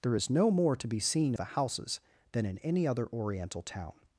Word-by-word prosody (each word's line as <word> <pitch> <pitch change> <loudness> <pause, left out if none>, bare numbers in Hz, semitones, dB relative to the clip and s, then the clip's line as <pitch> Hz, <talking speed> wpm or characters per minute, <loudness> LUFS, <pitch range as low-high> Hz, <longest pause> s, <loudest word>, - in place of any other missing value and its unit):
There 120 -2 +1
is 110 - +1
no 185 - +6
more 175 -8 +4
to 115 - -7
be 115 -1 -2
seen 145 +4 +3
the - - -7
houses - - -1 0.3
than 115 -2 0
in 95 -1 -5
any 170 +2 +1
other 120 -4 0
Oriental 100 -6 -5
town. - - -10
120 Hz, 215 wpm, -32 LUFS, 105-160 Hz, 0.3 s, no